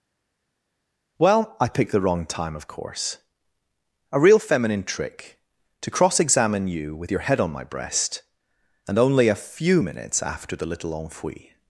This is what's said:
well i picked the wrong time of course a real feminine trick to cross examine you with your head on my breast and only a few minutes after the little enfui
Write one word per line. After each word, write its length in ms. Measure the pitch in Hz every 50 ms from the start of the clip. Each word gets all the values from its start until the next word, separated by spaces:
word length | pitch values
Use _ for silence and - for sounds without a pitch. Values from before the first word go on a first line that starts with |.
| _ _ _ _ _ _ _ _ _ _ _ _ _ _ _ _ _ _ _ _ _ _ _ _
well 380 | 156 185 208 226 220 214 - _
i 120 | 123 117
picked 220 | - - 117 -
the 80 | - 104
wrong 240 | 92 95 87 87 82
time 280 | - - - 85 80 78
of 140 | 76 - -
course 500 | - - - - - - - - - - _ _ _ _ _ _ _ _ _ _ _ _ _ _ _ _ _ _
a 80 | - 139
real 180 | 147 190 214 214
feminine 460 | - - 156 127 120 110 107 101 92
trick 540 | - - - 73 64 - - - - _ _ _ _ _ _ _ _ _ _
to 100 | - 117
cross 300 | - - 175 185 - -
examine 480 | 175 135 - 139 117 107 104 98 98 92
you 260 | 87 80 76 76 78
with 160 | 78 85 87
your 120 | 98 87
head 180 | - - 139 120
on 140 | 101 85
my 100 | 73 67
breast 600 | 64 - 65 65 64 - - - - - - - _ _ _ _ _ _ _ _ _ _ _ _ _ -
and 100 | 98 113
only 300 | 123 135 139 131 120 110
a 60 | 101
few 480 | - - - - - 156 175 190 165
minutes 420 | 107 80 64 62 55 - - -
after 320 | - - 78 - - - 90
the 120 | 80 82
little 260 | 82 85 - - 82
enfui 580 | 78 78 80 82 - - - 78 - - - _ _ _ _